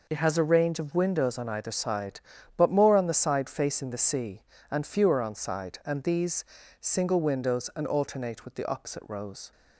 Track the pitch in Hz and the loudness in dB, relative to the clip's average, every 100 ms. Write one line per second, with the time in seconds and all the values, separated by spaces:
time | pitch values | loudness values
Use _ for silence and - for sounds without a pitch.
0 | _ 147 160 160 156 165 170 160 147 170 | _ 0 2 2 4 4 4 -2 -2 0
1 | 185 170 127 120 117 107 110 - 120 104 | 0 2 0 -2 -6 -6 -6 -6 -4 -4
2 | 101 - _ - - - 170 190 214 202 | -4 -12 _ -20 -18 2 4 6 6 6
3 | 180 160 160 139 135 - 143 - 131 120 | 4 0 2 0 -2 -2 -2 -2 -6 -4
4 | - 139 113 92 _ - _ 147 143 202 | -2 -2 -4 -10 _ -20 _ -6 -2 2
5 | 202 135 113 104 - 95 92 - - 143 | 4 4 0 -6 -6 -4 -6 -10 -6 -2
6 | 151 170 175 - - - - _ - - | 0 0 -2 -4 -10 -20 -20 _ -4 -2
7 | 180 180 151 131 127 123 - - 151 147 | 2 2 2 0 0 -2 -4 -6 -2 0
8 | 143 139 123 113 - - - 135 - - | -2 -4 -6 -8 -10 -8 -4 -6 -8 -14
9 | - 101 104 98 - _ _ | -8 -8 -8 -12 -18 _ _